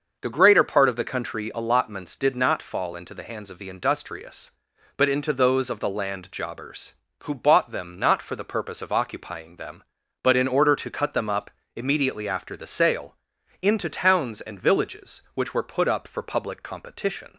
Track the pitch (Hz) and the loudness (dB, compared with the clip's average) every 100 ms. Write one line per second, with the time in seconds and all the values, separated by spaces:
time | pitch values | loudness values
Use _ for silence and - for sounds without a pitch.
0 | _ _ 117 123 196 196 147 147 135 117 | _ _ -6 6 8 8 6 6 4 2
1 | 113 127 120 113 107 - 117 123 - 101 | -2 -2 -4 -6 -4 -4 2 2 2 -8
2 | 90 - 135 123 127 156 - 104 90 87 | -10 -2 -2 2 0 0 -2 -4 -4 -8
3 | 87 92 85 110 98 87 95 92 131 147 | -12 -12 -10 -10 -10 -12 -12 -2 0 0
4 | - 87 - - - _ _ _ _ - | -4 -12 -12 -16 -18 _ _ _ _ 0
5 | 135 143 147 131 127 131 123 107 107 101 | 2 2 0 4 4 4 0 -2 -2 -2
6 | 98 95 90 - 85 85 78 - - _ | -4 -6 -10 -8 -8 -8 -14 -14 -16 _
7 | _ _ - 135 143 165 120 110 87 87 | _ _ -8 0 6 6 4 -8 -8 -2
8 | 127 185 - 117 101 113 101 92 90 107 | 0 0 -2 -8 -4 -4 -4 -8 -2 0
9 | 123 - - 85 82 87 78 87 _ _ | 0 -8 -10 -12 -12 -12 -12 -12 _ _
10 | _ _ 127 127 127 131 147 143 - - | _ _ 2 4 4 4 4 2 -2 -4
11 | 147 123 107 104 - _ _ - 127 147 | -2 0 0 -2 -4 _ _ -6 -2 0
12 | 131 107 101 95 - 98 - - 165 95 | 0 -2 -4 -4 -6 -12 -8 0 2 2
13 | 71 _ _ _ _ _ 190 220 165 - | -6 _ _ _ _ _ 0 0 -2 0
14 | 185 190 123 107 - 98 127 190 113 - | 4 4 0 -8 -12 0 2 2 0 -6
15 | - - _ - 123 120 - - 160 107 | -14 -18 _ -4 -2 -2 -2 0 0 0
16 | - - - 120 101 95 - 110 - - | -4 -10 -4 -4 -4 -10 -10 -12 -12 -4
17 | 196 - - | -4 -4 -14